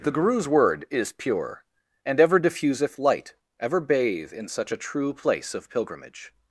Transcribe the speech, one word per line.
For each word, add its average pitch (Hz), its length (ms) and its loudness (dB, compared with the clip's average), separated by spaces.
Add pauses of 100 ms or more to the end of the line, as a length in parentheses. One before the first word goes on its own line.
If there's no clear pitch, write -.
The 147 80 0
Guru's 175 360 0
word 104 420 4
is 120 220 -2
pure 85 520 -4 (400)
and 139 160 0
ever 165 200 6
diffuseth 147 580 0
light; 131 380 0 (240)
ever 139 200 0
bathe 123 540 0
in 110 140 -10
such - 240 -6
a 147 60 -4
true 143 360 -4
place 123 400 -2
of 95 160 -10
pilgrimage. - 640 -8 (160)